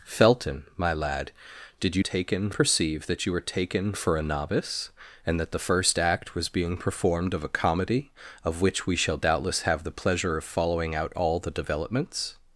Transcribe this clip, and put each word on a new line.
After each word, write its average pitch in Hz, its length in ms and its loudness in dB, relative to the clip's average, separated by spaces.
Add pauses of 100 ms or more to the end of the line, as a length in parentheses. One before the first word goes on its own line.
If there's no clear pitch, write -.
Felton, 110 580 4 (140)
my 85 160 2
lad, 71 380 -2 (480)
did 90 160 0
you 95 80 4
taken 95 540 0
perceive 80 520 2
that - 200 -2
you 92 60 2
were 87 100 0
taken 95 520 -2
for 90 240 0
a 78 60 0
novice, 78 680 -2 (360)
and 85 140 2
that 80 120 -4
the 87 60 -4
first 90 400 2
act 85 380 0
was 87 120 -4
being 87 300 0
performed 90 560 0
of 82 80 -4
a 76 60 -6
comedy 92 640 0 (320)
of 85 180 0
which - 240 2
we 90 100 2
shall 80 220 0
doubtless 80 440 2
have 80 200 0
the 85 100 -6
pleasure 87 460 0
of - 60 -6
following 82 500 0
out 80 200 -2
all 85 260 0
the - 100 -6
developments?" 80 840 -4 (200)